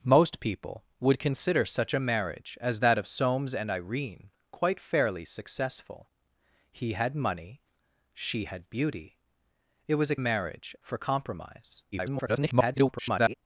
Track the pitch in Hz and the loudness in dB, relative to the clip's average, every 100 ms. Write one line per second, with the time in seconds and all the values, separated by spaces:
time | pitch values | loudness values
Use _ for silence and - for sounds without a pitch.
0 | 127 139 165 - 117 95 - - _ _ | 8 8 8 0 -6 -6 -8 -12 _ _
1 | 127 139 143 135 - 165 110 - - 139 | 2 2 2 2 2 2 2 0 0 0
2 | 127 113 90 - - - 123 110 120 110 | 0 0 -2 -6 -14 -6 -4 2 4 4
3 | 98 - 127 131 135 123 107 92 87 123 | 2 2 2 0 -2 -4 -2 -4 -4 -6
4 | 135 87 - _ _ - 175 190 - 160 | -6 -10 -20 _ _ -4 -2 -2 0 2
5 | 120 90 82 - - - 131 - - - | 2 0 -6 -6 -2 -2 0 -4 -6 -16
6 | - _ _ _ _ _ _ - 120 98 | -16 _ _ _ _ _ _ -6 -4 0
7 | 120 147 120 87 87 131 _ _ _ _ | -2 0 -4 -4 -10 -20 _ _ _ _
8 | _ - - 117 95 92 85 113 151 101 | _ -8 -6 -4 -6 -10 -8 -4 -4 -4
9 | 80 _ _ _ _ _ _ _ - 151 | -14 _ _ _ _ _ _ _ -2 0
10 | 147 139 123 107 87 - - - - 117 | 2 0 0 0 -2 -8 -16 -18 -8 -6
11 | - 135 131 90 80 113 - - _ 98 | -2 -2 -2 -8 -10 -14 -16 -16 _ -6
12 | 101 135 123 120 147 123 120 127 135 - | -4 -4 -2 0 2 2 2 2 2 2
13 | - 98 - - | -2 4 4 2